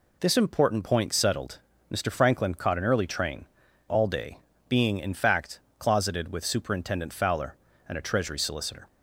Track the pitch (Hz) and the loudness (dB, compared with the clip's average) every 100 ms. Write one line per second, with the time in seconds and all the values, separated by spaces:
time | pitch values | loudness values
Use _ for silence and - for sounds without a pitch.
0 | _ _ 180 254 208 - 143 110 - 120 | _ _ 2 4 2 4 2 2 2 2
1 | 104 - 107 71 64 - _ _ _ - | 2 2 2 0 -8 -14 _ _ _ -6
2 | - - 127 127 98 90 104 87 101 127 | -6 4 4 4 0 0 0 0 2 0
3 | 90 - 87 60 - _ _ _ _ 107 | 0 -2 -4 -4 -16 _ _ _ _ 0
4 | 110 80 64 - _ _ _ 123 117 98 | 2 -2 -6 -14 _ _ _ 2 2 0
5 | 92 92 113 90 - - _ _ - 107 | -4 0 2 2 -2 -18 _ _ 2 2
6 | 98 87 82 87 - 117 - 95 - 95 | 2 -4 -6 -6 -4 -4 -2 -4 -2 -4
7 | 82 - 98 82 69 - _ _ - 80 | -4 -2 0 0 -4 -10 _ _ -10 -8
8 | - 104 87 73 - 76 - - - _ | -2 -2 -2 -4 -4 -4 -8 -12 -20 _